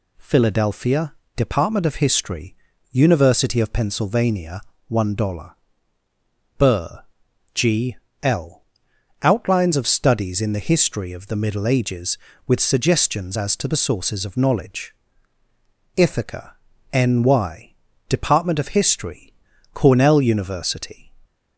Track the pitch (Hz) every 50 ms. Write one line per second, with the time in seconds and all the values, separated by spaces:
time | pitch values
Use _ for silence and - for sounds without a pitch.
0 | _ _ _ - - - - 120 120 110 92 110 107 104 101 - - 123 131 151
1 | 165 151 - _ _ _ _ - 120 - - - 156 214 220 208 165 160 - -
2 | 147 135 - - - - 90 78 85 90 - _ _ _ _ _ _ _ - 123
3 | 147 165 170 139 139 131 123 - - 117 - 117 110 - - - 113 101 - -
4 | 113 95 104 120 120 120 110 95 80 80 87 - - - _ _ _ _ 113 113
5 | 110 107 104 104 110 98 90 82 - 92 _ _ _ _ _ _ _ _ _ _
6 | _ _ _ _ _ _ _ _ _ _ _ - 139 131 113 92 82 - - -
7 | - _ _ _ _ _ _ _ _ _ _ - - 117 110 110 123 127 - -
8 | _ _ _ _ - 135 120 92 80 85 - _ _ _ _ _ _ _ _ _
9 | _ _ _ _ - 147 202 240 - - 190 180 180 180 156 143 120 - - -
10 | - 143 123 110 101 90 90 90 110 107 104 104 - - 165 160 - - - 107
11 | 95 90 90 87 98 - 110 104 107 107 98 104 101 117 135 131 110 - 92 87
12 | 90 - - - - - - _ _ - 127 - - - - 131 - 160 175 147
13 | - - - 107 92 90 92 117 101 101 - - - 131 156 - - - 117 92
14 | - - 107 98 95 101 - 123 131 135 127 95 78 98 _ - - - _ _
15 | _ _ _ _ _ _ _ _ _ _ _ _ _ _ _ _ _ _ _ 185
16 | 180 160 - - - - - 87 - - _ _ _ _ _ _ _ _ - 127
17 | 127 123 123 120 120 127 139 120 98 85 80 - - _ _ _ _ _ _ _
18 | _ _ 135 - - - 147 160 170 180 160 143 139 - - 104 98 - - -
19 | - 87 78 - - _ _ _ _ _ _ _ _ _ _ - - 139 131 127
20 | 131 147 156 147 135 117 110 104 95 95 95 87 - - - - - - - -
21 | - - _ - - _ _ _ _ _ _